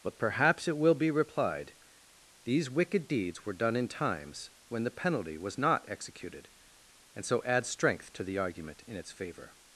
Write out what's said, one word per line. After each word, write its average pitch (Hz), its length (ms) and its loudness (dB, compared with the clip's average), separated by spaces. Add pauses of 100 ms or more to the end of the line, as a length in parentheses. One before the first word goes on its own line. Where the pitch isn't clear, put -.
But - 160 -6
perhaps 120 500 2
it 156 100 0
will 160 180 8
be 156 160 2
replied, 117 600 0 (720)
these 131 280 0
wicked 170 360 0
deeds 95 380 -2
were 104 80 -4
done 113 220 2
in 123 120 2
times 78 640 -4 (180)
when 113 160 -4
the 120 60 0
penalty 101 480 -2
was 95 220 -6
not 147 280 2
executed, - 640 -10 (680)
and 113 80 -8
so 120 200 0
add 123 240 2
strength - 460 0
to - 100 -6
the 95 160 -2
argument 85 480 -4
in 113 100 -8
its 85 140 -10
favor. 82 420 -12 (220)